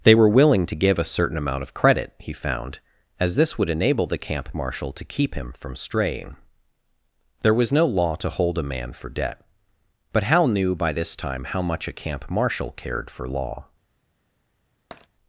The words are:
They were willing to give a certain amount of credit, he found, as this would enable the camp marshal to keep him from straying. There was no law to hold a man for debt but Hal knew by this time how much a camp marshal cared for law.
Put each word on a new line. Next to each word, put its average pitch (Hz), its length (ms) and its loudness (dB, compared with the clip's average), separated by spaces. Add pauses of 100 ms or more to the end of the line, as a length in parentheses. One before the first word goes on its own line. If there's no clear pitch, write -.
They 110 120 10
were 110 160 8
willing 117 380 6
to 80 80 -4
give 92 220 4
a 82 120 0
certain 80 280 0
amount 67 240 -2
of - 120 -10
credit, 80 440 2
he - 160 -10
found, 65 460 -6 (400)
as 90 160 0
this 147 220 2
would 90 120 0
enable 92 380 2
the 82 100 -2
camp - 360 -6
marshal 69 400 -6
to - 100 -12
keep - 300 -2
him 62 240 -6
from 64 180 -10
straying. 85 640 -4 (1040)
There 110 120 4
was 120 200 2
no 160 120 4
law 87 300 0
to 85 140 -4
hold 87 280 0
a 78 60 -2
man 62 300 -6
for 62 160 -12
debt 62 320 -6 (720)
but 104 120 0
Hal 151 240 4
knew 95 260 2
by 82 180 0
this 82 240 -2
time 65 280 -6
how 95 180 -4
much 82 260 -2
a 73 60 -8
camp - 380 -8
marshal 98 400 -2
cared 60 400 -8
for 64 160 -8
law. 65 420 -6 (1600)